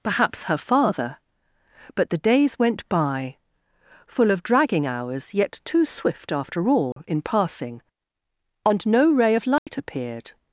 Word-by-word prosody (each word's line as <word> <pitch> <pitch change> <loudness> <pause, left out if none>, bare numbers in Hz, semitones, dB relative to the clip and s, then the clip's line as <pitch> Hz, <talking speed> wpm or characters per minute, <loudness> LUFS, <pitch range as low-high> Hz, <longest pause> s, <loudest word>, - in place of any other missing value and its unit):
Perhaps - - +1
her - - 0
father, 210 - +1 0.8
but - - 0
the 170 - -1
days 245 - +3
went 235 -2 0
by, 135 -7 -1 0.7
full 240 - +3
of 195 -3 0
dragging 235 - +2
hours 125 +7 -6
yet 200 0 0
too 330 0 +2
swift 295 - -3
after 155 - -3
all 145 - +1
in 155 -2 -2
passing, 165 - -3 0.8
and 210 -1 +3
no 255 +9 +5
ray 230 -6 +4
of 230 - +1
light 280 +2 -1
appeared. 120 - -8
200 Hz, 140 wpm, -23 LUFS, -, 0.8 s, no